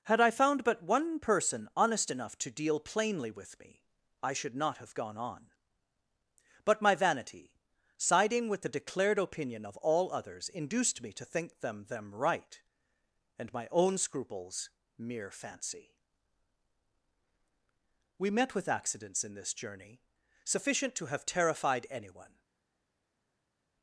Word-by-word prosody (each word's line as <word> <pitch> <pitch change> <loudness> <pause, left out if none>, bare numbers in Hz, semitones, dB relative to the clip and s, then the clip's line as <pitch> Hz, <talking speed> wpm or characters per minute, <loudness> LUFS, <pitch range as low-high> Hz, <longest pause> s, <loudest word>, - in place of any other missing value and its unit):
Had 225 +2 +4
I 235 0 +9
found 270 +3 +4
but 235 -8 +2
one 290 - +2
person 215 -2 +2
honest 225 -2 +4
enough 125 - -6
to - - -2
deal 150 +3 0
plainly 205 - -2
with 110 - -15
me, - - -24 0.4
I - - 0
should - - -4
not 150 -1 -1
have 115 -3 -17
gone 110 -1 -6
on. 120 -1 -8 1.2
But 215 +1 +5
my 205 -2 +7
vanity, - - 0 0.4
siding 230 +3 +5
with 200 -2 -2
the 155 - -2
declared 190 +8 +1
opinion 145 - -4
of 100 -1 -12
all 165 +4 +3
others, 90 0 -6
induced 230 - 0
me - - -11
to - - -11
think 170 -1 -5
them 105 -2 -7
them 105 -2 -10
right, - - -1 0.7
and - - -10
my 120 -2 -6
own 185 +2 +4
scruples 105 - -4 0.3
mere 115 -3 -8
fancy. - - -9 2.2
We 195 +3 0
met 250 +3 +2
with 195 - -2
accidents 105 -3 -1
in 105 -2 -13
this 100 -2 -4
journey, 100 +5 -12 0.4
sufficient 270 -2 +1
to 165 - -4
have 145 -1 -5
terrified 160 -7 +2
anyone. 100 -6 -13
160 Hz, 140 wpm, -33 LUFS, -, 2.2 s, I